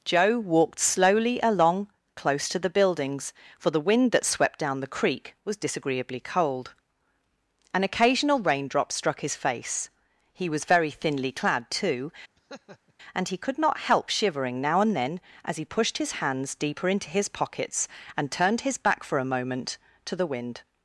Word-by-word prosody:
Joe 190 +7 +4
walked 165 -7 +2
slowly 220 +6 +5
along 195 -3 +4 0.3
close 140 -1 0
to 185 - -2
the 190 0 -2
buildings, 145 -8 +1 0.3
for 175 - +1
the 160 -2 0
wind 235 +6 +4
that - - +4
swept - - +2
down 135 -4 -2
the 135 - -8
creek 130 - -1
was 210 0 -5
disagreeably 130 -4 -4
cold. 135 -4 -2 1.0
An 185 +1 +1
occasional 255 +8 +4
raindrop 140 - 0
struck - - -1
his - - -3
face. - - -3 0.4
He 180 -2 -4
was 150 -2 -3
very 170 -4 +5
thinly 135 0 -2
clad, 120 -1 0
too, 130 +5 -2 1.0
and 185 0 -2
he 185 - -4
could 270 - -5
not 315 - +1
help - - +3
shivering 135 - 0
now 160 +6 +3
and 210 -1 +3
then 140 +9 -2 0.2
as 170 -2 -5
he 155 - -6
pushed 225 -1 0
his 310 -2 -2
hands 135 0 -3
deeper 150 +5 -3
into 195 +1 -1
his 200 +1 0
pockets - - -3 0.3
and 145 -3 -3
turned 190 +7 +2
his 275 -2 -1
back 205 - +1
for 150 - -1
a 130 0 -3
moment 125 0 -3 0.3
to 195 - -5
the 185 -1 -1
wind. 120 -4 -7
170 Hz, 170 wpm, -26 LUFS, 135-200 Hz, 1.0 s, slowly